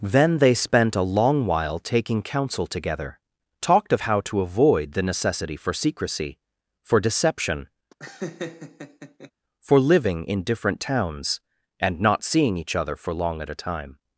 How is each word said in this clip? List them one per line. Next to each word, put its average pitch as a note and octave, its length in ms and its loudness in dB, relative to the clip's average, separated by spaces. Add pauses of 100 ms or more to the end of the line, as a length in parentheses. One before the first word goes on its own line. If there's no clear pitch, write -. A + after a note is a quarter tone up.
Then C#3+ 380 2
they C3 160 6
spent A#2 400 2
a G2 80 2
long A#2 420 2
while D#2+ 320 0
taking A2+ 460 -2
counsel C#3 420 -4
together, D2+ 540 -6 (420)
talked F#3 320 2
of A#2+ 80 0
how G#2 200 0
to G2 200 -2
avoid F2+ 520 2
the F#2 100 0
necessity F2 520 -2
for F2 180 -4
secrecy, E2+ 640 -6 (420)
for - 180 2
deception, F#2 720 -2 (1900)
for C#3 180 6
living B2+ 460 2
in G2 160 -2
different G2+ 380 -2
towns E2+ 600 -4 (400)
and F#2 200 -2
not G#2 240 2
seeing C3+ 340 0
each E2 180 -6
other D2+ 200 -2
for - 180 -6
long E2 280 -4
at D2 80 -8
a D2+ 60 -8
time. D2 420 -8 (200)